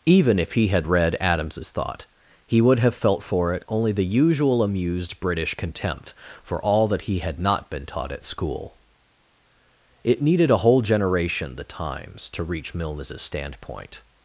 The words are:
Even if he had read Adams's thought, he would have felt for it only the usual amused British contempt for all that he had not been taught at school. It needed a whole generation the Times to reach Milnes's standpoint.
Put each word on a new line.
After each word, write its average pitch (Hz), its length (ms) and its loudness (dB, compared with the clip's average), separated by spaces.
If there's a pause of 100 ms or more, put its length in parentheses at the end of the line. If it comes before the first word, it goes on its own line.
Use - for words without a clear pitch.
Even 151 340 6
if 82 140 -2
he 110 140 4
had 90 200 0
read 85 340 2
Adams's 78 500 -2
thought, - 360 -8 (400)
he 113 160 4
would 123 180 6
have 117 160 4
felt 101 260 2
for 87 320 0
it 90 140 -6
only 110 240 0
the 98 140 0
usual 135 580 2
amused 90 560 -2
British 85 340 -2
contempt - 600 -6 (280)
for - 200 -6
all 107 280 2
that 101 140 0
he 98 160 -2
had 80 220 -4
not 95 320 0
been 71 160 -8
taught 67 260 -8
at - 120 -10
school. - 520 -6 (1300)
It 120 180 2
needed 165 280 4
a 110 80 6
whole 123 240 6
generation 90 720 0
the - 80 -10
Times - 680 -10
to - 140 -6
reach 80 300 -8
Milnes's 76 480 -6
standpoint. 69 800 -10 (240)